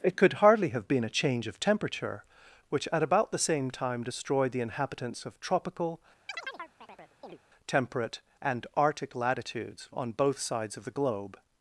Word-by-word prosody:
It 185 Hz, -1 st, +3 dB
could 190 Hz, -2 st, +7 dB
hardly 210 Hz, -4 st, +8 dB
have 120 Hz, -8 st, -5 dB
been 130 Hz, -1 st, +3 dB
a 110 Hz, -, -3 dB
change 120 Hz, -6 st, +1 dB
of 110 Hz, -, -10 dB
temperature, 210 Hz, +1 st, 0 dB, 0.5 s
which -, -, -1 dB
at 165 Hz, -1 st, +2 dB
about 185 Hz, +7 st, +4 dB
the -, -, -1 dB
same 145 Hz, -7 st, +2 dB
time 125 Hz, -2 st, -4 dB
destroyed 130 Hz, +2 st, 0 dB
the 125 Hz, -, -2 dB
inhabitants 120 Hz, +1 st, -5 dB
of -, -, -12 dB
tropical, 170 Hz, -2 st, -2 dB, 1.6 s
temperate, -, -, -1 dB, 0.2 s
and 125 Hz, -5 st, -2 dB
arctic 145 Hz, -2 st, +2 dB
latitudes 120 Hz, -2 st, -3 dB
on 120 Hz, -, -4 dB
both 140 Hz, +4 st, +1 dB
sides 110 Hz, -3 st, -3 dB
of -, -, -14 dB
the -, -, -8 dB
globe. 100 Hz, -9 st, -3 dB
135 Hz, 155 wpm, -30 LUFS, 120-165 Hz, 1.6 s, hardly